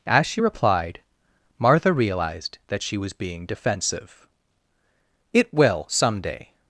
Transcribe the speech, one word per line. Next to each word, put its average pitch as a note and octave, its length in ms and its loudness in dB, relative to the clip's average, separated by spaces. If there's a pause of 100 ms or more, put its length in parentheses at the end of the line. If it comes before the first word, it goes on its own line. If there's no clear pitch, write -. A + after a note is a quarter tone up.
As B2+ 180 4
she - 160 -6
replied, F#2+ 600 0 (580)
Martha D3 340 4
realized F#2 760 -2
that G2+ 160 -6
she - 140 -6
was G2 160 -6
being F2 320 -10
defensive. - 800 -6 (1040)
"It A#3+ 200 4
will, A2+ 340 2
some A2 340 0
day. - 300 -10 (180)